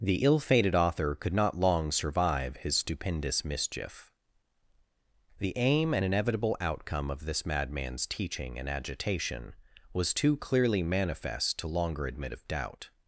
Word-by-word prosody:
The 95 +5 +2
ill 145 +3 +7
fated 115 -10 +4
author 80 -4 +2
could 90 - -4
not 105 -2 +2
long 85 -4 +3
survive 75 -4 +1
his - - +1
stupendous 80 -7 -1
mischief. 75 -1 -4 1.3
The 95 +2 -3
aim 150 +6 +3
and 95 - +2
inevitable 105 +3 +1
outcome 75 -4 -3
of 70 +2 -9
this 80 +3 -2
madman's 70 -4 -2
teaching 60 -1 -5
and 65 +2 -7
agitation 65 -3 -4 0.4
was 90 -1 +2
too 150 0 +3
clearly 125 -8 +2
manifest 85 -1 -1
to 80 - -6
longer 80 -3 -2
admit - - -8
of - - -12
doubt. - - -6
85 Hz, 140 wpm, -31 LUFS, 75-100 Hz, 1.3 s, ill